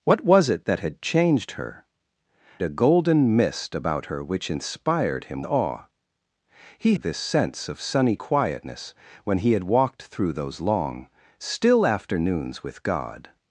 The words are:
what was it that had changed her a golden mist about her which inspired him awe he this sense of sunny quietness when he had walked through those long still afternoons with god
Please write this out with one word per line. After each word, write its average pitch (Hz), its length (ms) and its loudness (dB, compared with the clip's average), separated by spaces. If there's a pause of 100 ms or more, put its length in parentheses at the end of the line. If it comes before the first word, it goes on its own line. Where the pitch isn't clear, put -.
what 185 220 2
was 180 240 6
it 87 160 -2
that 95 140 0
had 78 220 -6
changed 160 500 2
her - 340 -10 (760)
a 85 60 -2
golden 147 680 4
mist 98 400 0
about 76 320 -2
her 71 160 -6
which 90 280 -4
inspired 82 760 -2
him 67 220 -8
awe 85 400 -2 (920)
he 226 180 2
this 82 240 -4
sense - 500 -2
of - 140 -10
sunny 127 340 0
quietness 85 800 -4 (300)
when 98 160 0
he 113 140 2
had 98 100 0
walked 123 400 0
through 87 300 -4
those 69 260 -6
long 78 480 -4 (320)
still 226 480 2
afternoons 87 800 -2
with - 180 -12
god 65 460 -6 (220)